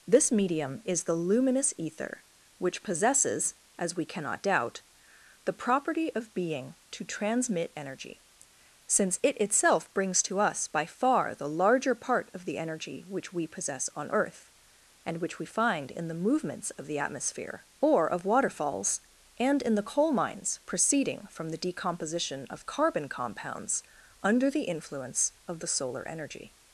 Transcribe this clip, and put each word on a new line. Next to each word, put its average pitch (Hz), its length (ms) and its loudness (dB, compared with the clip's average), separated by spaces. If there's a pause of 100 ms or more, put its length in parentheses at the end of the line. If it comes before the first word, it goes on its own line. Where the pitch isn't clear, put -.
This 240 240 8
medium 170 520 0
is 175 200 -2
the 170 100 0
luminous 247 640 2
ether - 460 -8 (340)
which 180 260 -2
possesses, 170 720 2 (220)
as 175 180 -4
we 160 100 0
cannot - 380 -6
doubt, 143 380 0 (640)
the 190 80 0
property 294 640 0
of 226 180 -4
being 156 420 -4 (160)
to - 120 -12
transmit 208 720 -2
energy, 139 440 -12 (680)
since 190 340 2
it - 180 2
itself 208 540 4
brings 190 300 2
to 190 160 -2
us 190 280 2
by 156 180 0
far 202 500 2
the 143 140 -6
larger 226 460 4
part 233 380 0
of 180 120 -12
the 175 120 -4
energy 160 500 -8
which 185 240 -6
we 170 140 -2
possess - 500 -6
on 147 160 -6
earth - 400 -2 (540)
and 165 140 -4
which 165 200 -6
we 165 60 -6
find 185 440 -2
in 170 180 -8
the 165 60 -6
movements 185 580 0
of - 140 -12
the 151 140 -4
atmosphere, - 680 -6 (140)
or 262 300 6
of 180 160 -2
waterfalls, 196 760 0 (380)
and 269 240 2
in 233 120 2
the 202 80 4
coal 302 300 2
mines 175 540 -2
proceeding 214 640 0
from 160 200 -8
the 160 80 -6
decomposition 170 920 -4
of - 160 -12
carbon 226 420 0
compounds - 760 -6 (400)
under 247 280 4
the 285 140 0
influence 147 680 -4 (120)
of 165 140 -8
the 170 80 -8
solar 127 400 -4
energy. - 460 -10 (200)